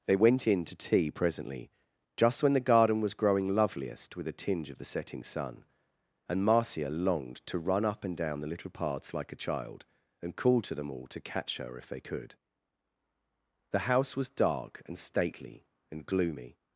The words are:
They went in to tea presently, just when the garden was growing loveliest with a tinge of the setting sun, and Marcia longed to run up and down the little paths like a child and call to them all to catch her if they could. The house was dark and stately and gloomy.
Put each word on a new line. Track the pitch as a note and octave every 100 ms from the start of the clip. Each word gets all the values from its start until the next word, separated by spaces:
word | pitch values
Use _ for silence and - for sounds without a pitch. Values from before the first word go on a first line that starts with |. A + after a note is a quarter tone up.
They | -
went | G2 A2 B2+ A2+
in | F#2+
to | E2
tea | F2 - G#2 D2+
presently, | - F2 D#2 A#1+ C2 A#1 _ _ _ _ -
just | A#2 -
when | C#3+
the | C#3 B2+
garden | A#2 A2+ A2
was | G#2+
growing | - G#2 G2 F#2+
loveliest | G2+ G#2+ - B1+ A#1+ -
with | F2+ D#2
a |
tinge | D2 - F#2 C#2+
of | C2+
the |
setting | C#2 D#2+ D2 C2+
sun, | A#1 D#2+ C2+ A1+ - _ _ _ _ _ -
and | F#2
Marcia | G2+ A#2 A2+ D#2 C#2+
longed | D#2 F#2 E2+ B1+ B1+ -
to | F2
run | E2 F#2+
up | A2 G#2
and | G2 E2
down | D#2+ D2
the | D2+
little | E2+ F#2
paths | - D#2+ C#2 -
like | D#2 C#2+
a | -
child | - D2 A1+ G1+ - _ _ _
and | F2 -
call | B2 B2
to | G2+
them | D2 C#2+
all | C2 C2
to | -
catch | - F#2+ - -
her | B1 B1
if | -
they | C2
could. | - D2+ A1+ - _ _ _ _ _ _ _ _ _ _ _ _ _
The | G2+
house | G#2 B2+ C#3
was | - C3
dark | - F#2+ C#2+ A1+ -
and | - F2
stately | - - F2 - A#1+ A1 _ _ _
and | D#2
gloomy. | D2 F#2+ F2 C#2+ B1 _ _